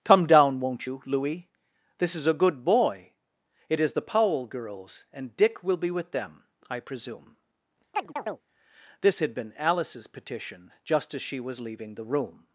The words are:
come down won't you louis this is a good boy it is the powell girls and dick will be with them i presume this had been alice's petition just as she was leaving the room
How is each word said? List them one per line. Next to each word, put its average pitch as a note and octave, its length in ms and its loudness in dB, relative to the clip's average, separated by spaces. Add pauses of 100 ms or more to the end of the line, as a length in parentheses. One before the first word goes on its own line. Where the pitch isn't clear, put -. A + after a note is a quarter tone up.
come F#3+ 240 8
down C#3+ 320 8
won't B2+ 280 -6
you C3+ 200 -8
louis C#3 440 -4 (500)
this F3 160 -2
is D3+ 120 0
a D#3+ 60 4
good D3 320 2
boy D3 460 0 (580)
it D#3 100 0
is D#3 140 2
the - 80 -2
powell F#3 460 0
girls G#2 680 -12
and C3 240 -12
dick A3 260 2
will F3+ 140 0
be F3 140 -4
with F3 200 -6
them F#2+ 340 -8 (240)
i B2 100 -6
presume - 580 -12 (1700)
this G3 180 2
had C#3+ 140 -2
been A2 240 -8
alice's D#3+ 480 -2
petition G2+ 680 -14 (120)
just D3+ 300 -2
as C3+ 80 -6
she - 180 -8
was B2 200 -10
leaving A2 340 -10
the A2 100 -12
room A#2+ 400 -4 (100)